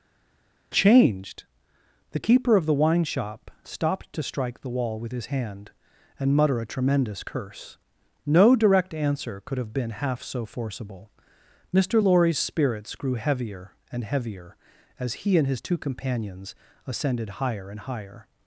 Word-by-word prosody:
"Changed!" 160 - +5 0.7
The 150 - -2
keeper 240 +1 +5
of 180 - +1
the 155 - +2
wine 160 +4 +3
shop 105 -7 -6
stopped - - -3
to - - -4
strike 125 +2 -5
the 130 - -6
wall 120 -3 -3
with 115 +1 -7
his 125 -3 -6
hand, 105 -7 -5 0.5
and 135 +1 +2
mutter 150 -4 +3
a 115 - -5
tremendous 130 -5 0
curse. - - -9 0.5
No 180 - +8
direct 195 -7 +4
answer 145 -9 -3
could 135 +6 -6
have 115 -3 -5
been 125 -4 -2
half 130 +1 -4
so 120 -3 -5
forcible. 105 -3 -9 0.6
Mister 190 +4 +4
Lorry's 175 -6 +4
spirits 120 -10 -1
grew 130 -2 -3
heavier 115 -7 -3 0.2
and 120 0 -4
heavier, 110 -8 -5 0.4
as 125 -2 -5
he 195 -4 +3
and 150 -4 +3
his 135 -3 -2
two 175 - -2
companions 120 - -5 0.3
ascended 120 -6 -3
higher 110 -7 -3
and 105 +1 -10
higher. 105 -6 -9
125 Hz, 150 wpm, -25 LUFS, 110-150 Hz, 0.7 s, No